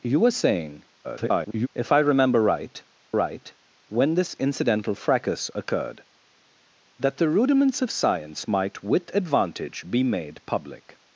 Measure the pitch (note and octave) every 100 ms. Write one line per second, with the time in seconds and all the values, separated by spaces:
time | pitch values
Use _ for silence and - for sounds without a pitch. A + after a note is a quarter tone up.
0 | A#2+ C#3+ A#3+ A#3 C#3 F#2+ D#2 D2 _ _
1 | C3 A#2 A2 F#2 D#2 G#2+ B2 - A#2+ D3
2 | D3 C3+ C3 A#2+ G#2+ D#2 D#2+ - _ _
3 | _ A2 E2 E2 - _ _ _ _ A2
4 | C#3+ E3 F3+ - C3+ C#3 C3 G#2+ G#2 G2+
5 | - B2+ - E2 - G#2 - F#2 A#1+ A1+
6 | _ _ _ _ _ _ _ _ _ _
7 | C3+ C3 D#3+ E3+ B3 C4+ C4+ - B3+ -
8 | B2 F2 D2+ D#2 - G2 G2 - G2+ D#3
9 | - G3 F3 C#3 F#2 - D#2 - F2 A#2
10 | C3 G2 D2+ C#2+ - A2+ D2 A#1+ - -
11 | _